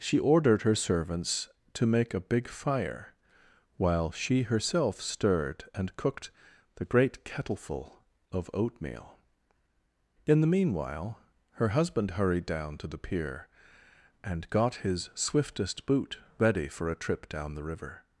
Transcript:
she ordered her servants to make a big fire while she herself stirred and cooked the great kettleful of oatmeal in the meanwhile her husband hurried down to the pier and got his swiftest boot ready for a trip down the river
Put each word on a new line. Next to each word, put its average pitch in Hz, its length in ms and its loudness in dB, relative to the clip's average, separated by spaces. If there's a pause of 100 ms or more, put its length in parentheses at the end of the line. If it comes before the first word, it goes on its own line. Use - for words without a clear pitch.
she - 140 2
ordered 139 460 6
her 110 100 4
servants 85 720 -2 (280)
to 123 100 2
make 117 300 2
a 98 40 -2
big 120 280 0
fire 101 640 -4 (640)
while 85 320 2
she 131 320 0
herself 117 580 0
stirred 80 680 0 (100)
and 92 200 -4
cooked - 360 -4 (440)
the - 100 -4
great 127 380 4
kettleful - 800 -8 (280)
of 90 200 -4
oatmeal 78 680 -6 (1040)
in 151 160 6
the 160 60 4
meanwhile 101 720 0 (320)
her 113 180 0
husband 113 420 0
hurried 90 360 0
down 76 320 -6
to - 80 -10
the 78 100 -8
pier 76 500 -6 (760)
and 87 260 -6
got 113 320 0
his 90 320 -2
swiftest - 720 -2
boot - 320 0 (220)
ready 101 280 4
for 82 220 -4
a 82 60 -2
trip - 340 -4
down 76 240 -8
the 73 100 -8
river - 400 -10 (160)